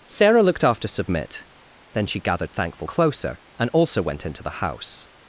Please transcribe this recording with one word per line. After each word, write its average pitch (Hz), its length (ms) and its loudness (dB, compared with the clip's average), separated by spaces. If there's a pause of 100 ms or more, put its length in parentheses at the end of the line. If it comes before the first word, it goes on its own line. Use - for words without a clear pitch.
Sarah 220 360 6
looked 180 200 2
after 123 240 2
Submit, - 580 -4 (480)
then 104 140 -2
she - 120 -4
gathered 87 340 -4
Thankful - 340 -6
closer, - 580 -2 (200)
and 120 140 0
also 156 300 2
went 76 240 -4
into - 160 -8
the - 160 -8
house. - 500 -6 (200)